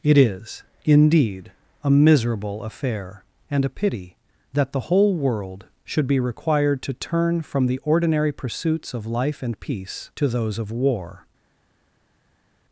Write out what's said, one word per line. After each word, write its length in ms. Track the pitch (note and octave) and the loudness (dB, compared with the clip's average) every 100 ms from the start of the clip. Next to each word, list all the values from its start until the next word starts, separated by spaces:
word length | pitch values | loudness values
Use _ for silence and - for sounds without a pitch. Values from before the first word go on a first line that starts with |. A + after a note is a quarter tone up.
It 140 | D3+ C#3+ | 6 6
is 460 | A#2+ F#2+ A2 - - _ | 6 2 -12 -18 -20 _
indeed 680 | D3+ D3 D3+ D#3+ A2+ F#2+ F2+ _ _ _ | 4 6 6 4 2 -2 -14 _ _ _
a 80 | C#3 | 2
miserable 720 | C#3 D3+ D3+ A2+ A2 G#2 G#2 | 4 6 6 2 -4 -6 -8
affair 600 | A2 - C3 G#2+ F#2 F#2+ _ _ _ | -10 -6 -4 -4 -8 -16 _ _ _
and 120 | C#3+ | -2
a 60 | C3+ | -2
pity 460 | - G#3 A2+ F2+ _ _ _ _ | -2 -4 -4 -12 _ _ _ _
that 200 | C#3 C3+ | -2 -2
the 180 | C3+ - | -4 0
whole 240 | F#3 G#3 | 2 2
world 500 | F3+ C3+ A2 F#2+ F#2+ - _ | 2 -2 -2 -6 -12 -18 _
should 220 | - - C3 | -4 -2 2
be 120 | C3+ | 0
required 600 | B2 - - D3+ D3 C#3 | 0 -4 -2 0 0 -2
to 100 | - | -6
turn 500 | B2+ - E3+ E3+ E3+ | -10 -4 0 0 -2
from 240 | D#3 C#3 B2+ | -4 -2 0
the 120 | B2+ | -2
ordinary 480 | D3+ E3 E3 D#3 D3+ | 0 0 2 0 -2
pursuits 640 | - A#2+ - D#3+ D#3 - | -4 -8 -4 -4 -4 -6
of 100 | A#2 | -10
life 380 | G#2+ A#2 C#3 C#3+ | -4 -2 -2 -4
and 160 | B2 A#2+ | -6 -6
peace 500 | - G#2+ F#2+ - - | -6 -8 -8 -14 -16
to 120 | - C#3+ | -4 -2
those 300 | A#2+ A2 G#2 | 0 -2 -4
of 140 | G#2 | -6
war. 560 | A#2 C3+ G#2+ F2 F2+ _ _ _ _ _ _ _ _ _ _ _ _ _ _ _ | -2 0 0 -6 -16 _ _ _ _ _ _ _ _ _ _ _ _ _ _ _